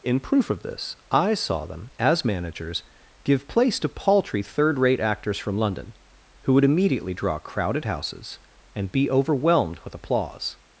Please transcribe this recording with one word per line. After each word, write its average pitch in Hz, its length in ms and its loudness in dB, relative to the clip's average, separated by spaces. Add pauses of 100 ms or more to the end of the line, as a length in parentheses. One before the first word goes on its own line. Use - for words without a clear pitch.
In 123 160 0
proof 269 300 2
of 95 140 -2
this, - 320 -8 (160)
I 196 240 2
saw 78 300 -2
them, 87 340 -12
as 131 260 2
managers, 87 560 -4 (420)
give 139 240 2
place 240 320 2
to 147 100 -2
paltry 196 520 0
third 147 380 0
rate 127 200 4
actors 107 380 -2
from 101 200 -4
London, 104 360 -2 (480)
who 135 120 2
would 135 120 6
immediately 139 480 2
draw 87 240 -2
crowded 101 480 -4
houses, - 540 -8 (340)
and 98 180 -4
be 135 200 2
overwhelmed 135 680 2
with - 140 -14
applause. - 640 -4 (240)